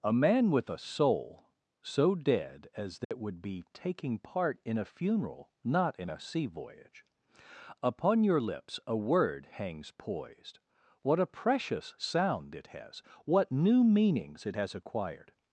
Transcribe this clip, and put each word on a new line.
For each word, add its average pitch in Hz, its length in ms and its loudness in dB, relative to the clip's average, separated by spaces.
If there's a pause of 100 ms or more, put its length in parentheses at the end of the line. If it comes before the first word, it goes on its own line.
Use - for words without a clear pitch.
A 107 100 2
man 196 360 4
with 139 180 2
a 85 120 -6
soul - 640 0 (380)
so 175 320 2
dead 87 600 -2
as 98 240 -8
that - 200 -8
would 104 200 -6
be 95 320 -8
taking 156 460 -6
part 170 480 -2
in 113 140 -2
a 101 60 -2
funeral, 170 680 -4 (120)
not 160 360 0
in 87 100 -6
a 78 100 -8
sea 160 280 -6
voyage. - 580 -14 (800)
Upon 190 400 2
your 180 180 4
lips 92 460 -6
a 113 100 0
word 107 540 2
hangs 82 440 -10
poised. - 640 -10 (460)
What 147 160 2
a 185 80 0
precious - 720 -2
sound 120 560 -2
it 69 120 -16
has, - 360 -16 (220)
what 185 260 2
new 202 320 6
meanings 190 640 4
it 98 80 -4
has 101 200 -4
acquired! 95 600 -8 (200)